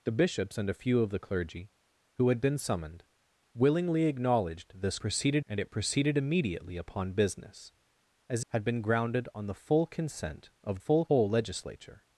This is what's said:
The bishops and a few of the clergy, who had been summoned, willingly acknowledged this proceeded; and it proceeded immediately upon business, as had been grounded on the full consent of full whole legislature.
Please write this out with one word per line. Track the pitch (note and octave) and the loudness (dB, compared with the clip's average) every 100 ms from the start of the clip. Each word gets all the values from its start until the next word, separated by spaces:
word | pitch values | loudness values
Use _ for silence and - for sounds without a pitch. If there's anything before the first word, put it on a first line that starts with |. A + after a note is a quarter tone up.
The | - | -2
bishops | A2+ F3+ - F#2+ - | 2 2 2 -4 -4
and | G2+ | -4
a | |
few | G2+ B2 B2 | -2 2 2
of | G#2+ | 2
the | G2 | -2
clergy, | - F#2+ E2+ F2+ F#2+ _ _ _ _ | -2 -4 -4 -10 -16 _ _ _ _
who | - B2 | 0 2
had | A#2+ | 4
been | C3+ C#3+ | 0 0
summoned, | - F#2+ D#2 E2+ _ _ _ _ _ | -2 -4 -4 -14 _ _ _ _ _
willingly | A#2+ C3+ D#3+ F3 D#3+ D#3+ | 2 4 4 2 2 2
acknowledged | C3 B2+ A#2+ F2 E2 - F#2+ | 2 2 2 2 -6 -14 -4
this | F#2+ - | -4 -2
proceeded; | G#2+ - C#3+ D3 - | -4 0 2 0 0
and | G#2 | -4
it | - | -2
proceeded | A2 - C#3+ C#3+ C#3+ | -4 0 2 2 2
immediately | C#3 F3+ A#2+ E2 F#2 F2 | 2 0 0 -4 -6 -8
upon | - G2+ F#2+ | -6 -4 -2
business, | F#2+ G2+ - G2+ - - _ _ _ _ _ - | 2 2 0 -14 -20 -20 _ _ _ _ _ -6
as | A#2+ B2 | -6 -2
had | A#2 | -2
been | G#2+ A#2 | 0 -2
grounded | G#2+ A#2 A#2 A#2+ B2 | 0 0 2 -2 -4
on | G#2+ G#2 | -8 -8
the | F#2+ | -8
full | - D#3 E3+ | 0 0 2
consent | - D#3 - F2 - - _ | -4 -6 -6 -8 -8 -18 _
of | - F#2+ | -8 -6
full | - D#3 E3 | 2 2 4
whole | C#3 G2+ | 2 4
legislature. | A#2 A2 - C2+ - - - _ | 2 0 -8 -10 -14 -18 -20 _